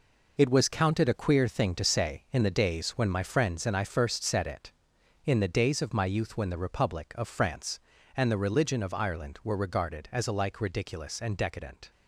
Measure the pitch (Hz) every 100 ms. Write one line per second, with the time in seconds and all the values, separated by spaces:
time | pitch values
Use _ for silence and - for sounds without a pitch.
0 | _ _ _ - 135 131 - - 160 160
1 | 151 - - 143 123 - 104 87 101 -
2 | 80 71 _ 131 104 87 98 82 - -
3 | 107 90 92 143 104 80 120 98 101 -
4 | 120 - - 104 78 71 - _ _ _
5 | _ _ - 120 95 120 120 151 117 110
6 | 95 104 110 - 98 85 90 - 120 82
7 | 73 - 117 - 101 - - - _ _
8 | _ - 123 104 101 113 160 131 95 95
9 | 104 82 73 - 110 98 98 104 85 76
10 | - 123 120 101 98 - 101 104 - 85
11 | 76 - 117 95 98 - 67 - - _